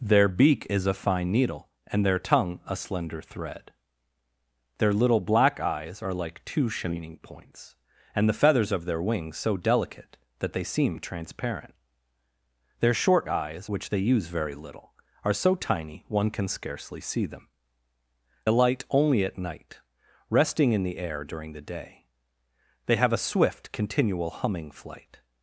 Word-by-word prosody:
Their 105 -2 +7
beak 135 +11 +5
is 100 -2 0
a 95 - +2
fine 90 -2 0
needle 125 +4 0 0.2
and 100 0 0
their 95 -2 +3
tongue 90 -1 +2
a 95 - -4
slender 85 -4 -5
thread. - - -10 1.1
Their 105 -1 +4
little 115 +2 +4
black 110 +1 +4
eyes 80 +7 -4
are 95 -3 -3
like 85 -2 -6
two 140 -6 0
shining 85 -5 -5
points, - - -18 0.4
and 105 +1 +4
the 110 - +1
feathers 125 -9 +5
of 90 -4 -1
their 85 -2 -2
wings 85 -6 -3
so 110 -3 0
delicate 110 +2 -1 0.2
that - - -3
they - - -2
seem - - 0
transparent. 85 -2 -7 1.0
Their 120 0 +4
short 185 +6 +4
eyes, 80 +7 -4
which 100 -2 -4
they 105 +4 +2
use 105 -9 +2
very 80 -4 -3
little, 75 +1 -15 0.3
are 105 - +3
so 185 - +3
tiny 80 - -4
one 105 0 +1
can 100 -2 -3
scarcely - - -7
see - - -2
them. - - -12 1.0
Alight 125 +4 +3
only 140 -7 +4
at 95 - -5
night, 90 -4 -9 0.5
resting 140 -7 +4
in 100 -3 +2
the 90 -1 -4
air 75 -5 -5
during 80 +1 -9
the 75 - -11
day. 75 - -11 0.8
They - - +4
have - - +3
a - - +1
swift - - +1
continual 100 - -1
humming 80 -7 -4
flight. - - -16
95 Hz, 160 wpm, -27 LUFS, 85-110 Hz, 1.1 s, Their